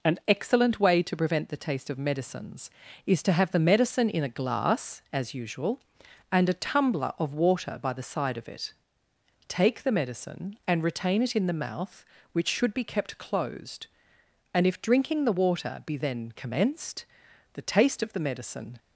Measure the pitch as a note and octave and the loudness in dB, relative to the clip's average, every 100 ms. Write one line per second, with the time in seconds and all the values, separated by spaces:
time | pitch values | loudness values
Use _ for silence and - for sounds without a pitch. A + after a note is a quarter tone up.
0 | E3 F3+ - G3+ - A#3+ A#3+ G#3+ G3 F3 | 2 0 2 0 2 4 4 4 4 4
1 | F3 D#3+ D#3+ D#3 D#3 D3+ - C3+ - C3 | 2 -2 0 0 -2 -8 -4 -6 -4 -4
2 | C#3+ C#3 B2+ - C#3+ C3 - _ - - | -2 -2 -6 -10 -12 -14 -18 _ -20 -12
3 | - F#3 - D#3+ F#3 F3 D#3+ G#3+ B3 - | 0 2 2 2 2 4 4 4 4 2
4 | A#3 E3+ C#3 A#2 C3 A2+ B2+ A#3 - - | 0 0 -2 -4 -4 0 0 0 -2 -16
5 | _ C#3 B2 C3+ A2+ - D#3+ C4 _ _ | _ -4 -4 -6 -8 -4 -4 -4 _ _
6 | - - _ F#3 F3+ F#3 - C#4+ C4+ F3+ | -20 -20 _ 2 4 0 0 2 2 0
7 | C3 - D#3 D3 F3 F#3 - - C3 B2+ | -2 -2 -4 4 4 4 -2 -4 -4 -4
8 | B2 - C#3 A#2 - - - _ _ _ | -6 -2 -2 -4 -10 -12 -12 _ _ _
9 | _ _ _ _ _ - G3 - C4+ G3+ | _ _ _ _ _ 2 2 4 0 0
10 | B2 A#2+ - - F#3 G#3 - E3+ D#3+ - | 0 -6 -10 -10 -10 -8 0 0 0 -2
11 | F#3 G3+ B3 A3 F#3 E3 B2 A2+ F#3+ - | 0 0 0 0 0 -2 -4 -6 -8 -12
12 | _ - _ E3 E3 - A#3+ A3+ A#3 A3 | _ -20 _ -4 -2 0 0 0 -2 -4
13 | - - - F#3+ B2 - - - - _ | -4 -14 -4 -2 -2 -6 -12 -16 -18 _
14 | _ _ _ _ _ F3+ F3+ F3+ - B3+ | _ _ _ _ _ 2 2 0 2 4
15 | C4 D#4 C4+ F3+ F#3 F3 - C3 B2 C#3+ | 4 0 2 4 2 2 -4 -8 -6 -4
16 | C#3+ A#2+ A2+ - B2 A#2 A#3 D#4+ - - | -2 -4 -8 -8 -4 2 2 0 -10 -12
17 | - _ _ - _ - - G3 C4+ - | -16 _ _ -20 _ -12 0 4 4 2
18 | A3+ F#3+ D3+ B2 - - A2+ B2 _ | -6 -2 -2 -4 -8 -10 -12 -14 _